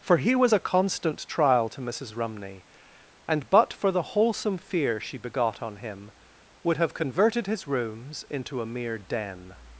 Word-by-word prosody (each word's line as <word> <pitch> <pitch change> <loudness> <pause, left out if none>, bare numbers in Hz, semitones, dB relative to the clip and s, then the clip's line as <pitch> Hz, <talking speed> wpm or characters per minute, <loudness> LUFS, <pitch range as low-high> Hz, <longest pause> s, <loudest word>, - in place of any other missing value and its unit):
For 175 - +5
he 230 +9 +3
was 250 -3 +6
a 205 - +5
constant 185 -4 0
trial 130 -7 +4
to 135 - -11
Missus 120 -1 -7
Rumney, 105 -5 -7 0.6
and 155 -3 -1
but 215 +4 +6
for 195 - +1
the 180 -3 -2
wholesome 210 -3 +2
fear 140 - -1
she 130 - -8
begot 120 -3 -2
on 110 -3 -7
him, 100 -1 -11 0.5
would 170 -1 +2
have 165 -3 +1
converted 215 - +1
his 210 -3 -3
rooms 125 +1 -5
into 135 -2 -6
a 115 - -4
mere 115 -1 -5
den. 95 -3 -7
130 Hz, 170 wpm, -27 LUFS, 115-185 Hz, 0.6 s, was